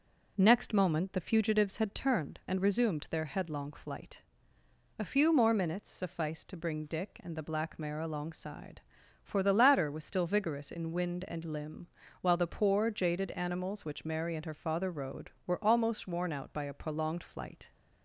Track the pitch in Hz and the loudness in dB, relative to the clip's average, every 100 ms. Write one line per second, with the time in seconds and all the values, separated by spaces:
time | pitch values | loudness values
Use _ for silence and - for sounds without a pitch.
0 | _ _ _ - 196 240 - 208 190 156 | _ _ _ 4 6 6 4 2 4 2
1 | 190 185 - 220 214 214 202 - 214 - | 0 -4 2 2 4 2 2 0 -2 0
2 | 277 220 147 165 - 185 196 202 240 156 | 0 0 -2 -10 -4 0 2 4 2 0
3 | - 160 156 196 165 151 143 - - 139 | -2 -4 -2 -4 -2 -4 -6 -8 -8 -8
4 | - - _ _ _ _ _ _ _ - | -10 -18 _ _ _ _ _ _ _ -8
5 | 208 269 311 311 226 220 170 185 - - | 0 4 6 6 4 4 0 -2 -8 -8
6 | 180 - 156 160 - 175 170 156 151 160 | -6 -2 -4 -4 -8 -6 -4 -4 -4 -4
7 | 180 - 175 160 151 156 156 - 151 151 | -6 -10 -8 -8 -4 -4 -4 -6 -6 -4
8 | 160 151 156 - 156 - - - _ _ | -4 -4 -4 -6 -8 -10 -14 -18 _ _
9 | - _ - 196 190 202 262 254 147 151 | -20 _ -4 0 4 6 6 6 2 -2
10 | - 185 170 208 180 143 143 165 165 170 | -2 0 2 0 0 -4 -6 -6 -4 -2
11 | 175 175 - 165 160 151 151 156 170 _ | -2 -2 -4 -6 -4 -6 -6 -10 -14 _
12 | - - 180 175 170 - 202 196 226 208 | -20 -2 2 2 2 2 2 4 2 2
13 | 180 175 190 - 180 180 185 208 156 - | 0 0 -2 -4 -2 -2 -4 -4 -6 -6
14 | 156 160 170 160 156 151 165 160 185 160 | -4 -2 -2 -4 -6 -6 -2 -2 -2 -4
15 | 135 147 151 _ - 180 208 233 226 220 | -6 -8 -12 _ -4 0 4 4 2 -2
16 | - 170 180 147 - 151 143 139 - 156 | -4 -2 -2 -2 -4 -6 -6 -6 -4 -2
17 | 156 170 - - - - - _ _ _ | 0 -2 -6 -8 -8 -10 -20 _ _ _